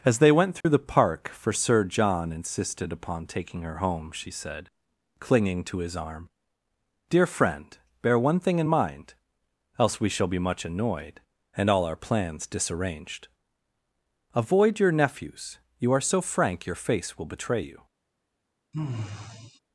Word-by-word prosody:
As 125 -4 +4
they 150 +4 +9
went 175 +4 +4
through 165 -2 0
the 145 - +2
park - - +3
for - - -4
Sir 110 -3 +4
John 90 -3 0
insisted 80 +1 -5
upon 85 -1 -8
taking 90 -1 -8
her 80 -1 -9
home 80 -3 -3
she - - -9
said, - - -9 0.5
clinging 95 -8 +2
to 95 - -7
his 85 0 -5
arm: 80 +1 -10 0.8
"Dear 175 +1 +6
friend, - - -1 0.2
bear 120 0 +4
one 145 +9 +3
thing 185 -1 +1
in 160 -2 +1
mind, 130 - 0 0.6
else - - +2
we - - +1
shall 100 - 0
be 90 0 -2
much 90 0 -2
annoyed, 90 0 -5 0.3
and 100 +1 +1
all 95 -3 +4
our 80 0 -5
plans 90 -7 -3
disarranged. 85 -2 -5 1.1
Avoid 200 - +4
your 185 -4 +5
nephews; 145 -3 -2 0.2
you 120 - +1
are 135 0 +4
so 180 +8 +2
frank 90 - -1
your - - -6
face - - -3
will - - -9
betray - - -4
you. - - -15
100 Hz, 150 wpm, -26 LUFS, -, 1.1 s, they